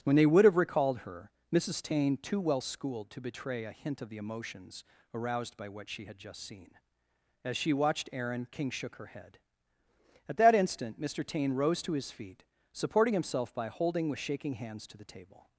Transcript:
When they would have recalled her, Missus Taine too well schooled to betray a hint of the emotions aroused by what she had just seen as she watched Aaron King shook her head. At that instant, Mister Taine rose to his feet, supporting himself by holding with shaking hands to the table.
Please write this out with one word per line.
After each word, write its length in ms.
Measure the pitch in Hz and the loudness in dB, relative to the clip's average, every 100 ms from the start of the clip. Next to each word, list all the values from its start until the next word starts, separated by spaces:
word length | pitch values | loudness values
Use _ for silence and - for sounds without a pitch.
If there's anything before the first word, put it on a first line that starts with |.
When 120 | - | 6
they 100 | 147 | 6
would 200 | 151 170 | 8 10
have 120 | 214 175 | 8 8
recalled 420 | 170 156 135 123 | 2 2 2 0
her, 320 | - 87 98 _ _ | -8 -14 -16 _ _
Missus 300 | 170 - - | 0 0 -8
Taine 360 | - 151 139 135 | -2 0 2 0
too 220 | - 202 | -2 -2
well 220 | 165 135 | 0 -2
schooled 480 | - - 139 117 104 | -4 -8 -8 -8 -10
to 100 | - | -10
betray 440 | 123 - 139 123 | -10 -8 -8 -6
a 60 | 110 | -8
hint 300 | - 156 139 | -10 -8 -8
of 80 | 113 | -8
the 80 | 107 | -8
emotions 680 | 104 113 113 - 92 - - _ _ | -8 -8 -10 -12 -16 -18 -18 _ _
aroused 440 | 117 120 120 117 - | -6 -2 -2 -4 -10
by 120 | 104 | -12
what 200 | 104 104 | -12 -12
she 160 | - | -12
had 120 | 101 98 | -12 -14
just 280 | 104 90 | -16 -14
seen 280 | - 101 90 _ _ _ _ _ _ _ | -14 -16 -20 _ _ _ _ _ _ _
as 120 | 127 120 | -6 -2
she 160 | 165 | 2
watched 380 | 139 147 156 - | 4 4 2 -6
Aaron 340 | 131 123 123 120 | -6 -4 -4 -6
King 200 | - 135 | -4 -4
shook 260 | - 123 - | -4 -10 -10
her 120 | 104 | -16
head. 320 | 101 90 - _ _ _ _ _ _ _ _ - | -16 -18 -20 _ _ _ _ _ _ _ _ -10
At 80 | 147 | 8
that 160 | 226 | 8
instant, 440 | 220 185 - 117 - | 8 2 -2 -8 -6
Mister 260 | 147 - | -6 -4
Taine 300 | 143 160 139 | -4 -2 0
rose 280 | 131 147 170 | 2 0 0
to 120 | - | -2
his 180 | 147 - | -4 -6
feet, 320 | - 101 92 _ _ _ | -12 -16 -16 _ _ _
supporting 420 | - - 214 233 | -6 2 4 4
himself 400 | 202 - 135 120 | 2 0 -4 -4
by 140 | - 113 | -6 -8
holding 400 | - 170 170 160 | -2 -2 0 -2
with 100 | 127 | -4
shaking 360 | - 143 151 | -4 -4 -4
hands 320 | 113 117 107 - | -6 -8 -10 -14
to 100 | 104 | -18
the 80 | 104 | -18
table. 420 | 101 90 - _ | -18 -20 -20 _